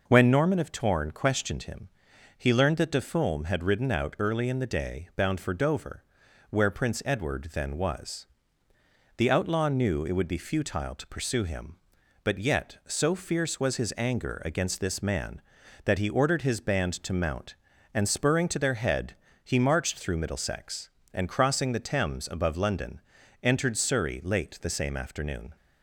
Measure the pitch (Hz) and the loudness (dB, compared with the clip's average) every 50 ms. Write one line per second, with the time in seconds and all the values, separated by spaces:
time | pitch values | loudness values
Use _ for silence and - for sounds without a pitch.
0 | _ _ 123 123 123 123 127 143 156 185 196 180 151 - - - - 107 92 78 | _ _ 8 8 8 8 6 6 4 4 2 0 -2 -4 -6 -2 0 2 2 2
1 | 76 78 - - - 135 131 - - - 82 67 - - - - 113 - _ _ | 0 -4 -4 0 0 0 0 0 -4 -4 -6 -6 -6 -10 -12 -12 -14 -18 _ _
2 | _ _ - - - - _ _ - 127 117 120 139 143 160 156 165 156 - 131 | _ _ -20 -20 -20 -20 _ _ 2 4 6 6 6 4 4 2 0 0 0 -2
3 | - - - 170 151 98 78 73 76 82 98 82 85 95 101 101 131 135 107 73 | -2 0 -2 0 0 0 0 -2 -2 -2 -2 0 2 0 0 2 0 -2 0 -2
4 | 71 73 - - 104 107 113 117 123 123 127 131 131 120 - 80 69 62 62 73 | -2 -4 -4 -4 -2 -2 0 -2 -2 -2 -2 -4 -4 -2 -2 -2 -2 -4 -8 -10
5 | 87 - _ - 98 95 95 90 - 92 92 90 135 151 156 - - - - - | -14 -10 _ 0 0 0 0 -2 -2 -6 -2 0 0 0 0 -2 -4 -10 -16 -16
6 | _ _ _ _ _ _ _ - - _ - 107 104 101 - - 135 120 107 - | _ _ _ _ _ _ _ -20 -16 _ 2 4 4 4 2 0 -2 -2 -2 -2
7 | - 131 139 113 85 71 67 67 69 82 - - 71 69 71 78 92 90 65 62 | -2 -2 -2 -2 -2 -4 -4 -4 -6 -6 -4 -4 -4 -4 -4 -2 -2 -2 -2 -4
8 | 62 - - - - _ _ _ _ _ _ _ _ _ _ _ _ _ _ _ | -10 -12 -14 -14 -16 _ _ _ _ _ _ _ _ _ _ _ _ _ _ _
9 | _ _ _ - 117 123 127 151 - - 165 160 156 147 139 127 127 107 78 73 | _ _ _ 2 4 6 6 4 4 2 0 2 2 2 2 4 4 4 2 2
10 | 78 - 90 92 92 80 90 80 - - - 156 147 - - 85 67 65 67 - | 0 0 0 0 0 0 -2 -6 -4 -2 -2 -2 -2 -2 -4 -4 -4 -4 -8 -12
11 | - - - 80 - - - 123 104 82 80 60 60 73 82 _ _ _ _ _ | -14 -14 -10 -8 -6 -2 -2 -2 -2 -2 -4 -6 -8 -12 -16 _ _ _ _ _
12 | _ _ _ _ _ 104 101 95 101 139 135 80 - - - - _ - - - | _ _ _ _ _ -2 -2 0 0 0 0 0 -2 -6 -20 -20 _ -8 -2 0
13 | 151 156 185 180 - - 170 165 165 - - - 135 131 123 - 120 92 - - | 2 0 0 -2 -2 -2 -2 -2 0 -2 -2 -2 -2 -2 0 0 -4 -4 -2 -4
14 | 117 123 127 110 - 65 57 - - 82 80 - 92 90 - - 98 95 - - | -2 -2 -2 -2 -2 -4 -8 -6 -8 -4 -2 -2 -2 -2 -2 -4 -4 -4 -4 -2
15 | - 98 101 80 60 55 55 - _ _ _ - - - - - - 113 101 98 | -2 0 0 -2 -2 -6 -10 -14 _ _ _ -20 -20 -20 -20 -6 0 0 2 2
16 | 104 104 - 123 139 156 175 151 127 139 117 110 - - 98 95 92 90 85 - | 0 0 2 2 2 2 2 0 0 -2 -2 -2 -2 0 2 2 2 0 -2 -6
17 | - - 95 90 87 78 65 60 - - - _ _ _ _ _ _ _ - 110 | -4 -2 0 0 0 0 -2 -6 -10 -16 -20 _ _ _ _ _ _ _ 0 0
18 | 101 - - - - 143 156 165 175 165 - 151 143 135 127 107 120 104 73 65 | 0 0 0 2 2 2 4 4 0 0 -2 -2 -2 -2 -2 0 0 0 0 0
19 | 64 - - _ _ _ _ _ _ - 131 123 123 135 151 170 160 - - - | -2 -6 -14 _ _ _ _ _ _ 0 2 4 4 6 4 4 2 -2 -6 -4
20 | - - 87 82 80 - 69 - - - - - - - - - - - _ _ | -4 -2 -2 -2 -2 -4 -4 -6 -6 -6 -8 -8 -10 -14 -14 -14 -14 -16 _ _
21 | _ _ - - 92 87 - - 131 135 139 - 139 131 120 107 - - - 139 | _ _ -4 -4 -4 -2 2 2 2 2 2 0 -2 -2 -2 -4 -4 -2 -2 0
22 | 110 76 67 65 - - 87 80 85 82 76 85 98 107 101 87 65 - 73 - | 0 0 -2 -6 -8 -8 -4 0 0 0 2 2 0 0 0 0 -4 -8 -10 -16
23 | _ _ _ - - - _ _ - 123 131 127 - 131 110 - - - 143 120 | _ _ _ -20 -20 -20 _ _ 2 2 2 2 0 -2 -2 0 0 0 2 2
24 | 85 69 62 64 - 90 104 95 73 - - - - 85 - - 76 71 69 67 | 0 0 -4 -4 -4 -2 -2 -2 -2 -4 -12 -8 -6 -6 -4 -2 -2 -2 -2 -4
25 | 65 - - - 76 73 69 58 57 - - _ _ _ _ _ | -6 -8 -6 -6 -6 -6 -6 -8 -10 -14 -18 _ _ _ _ _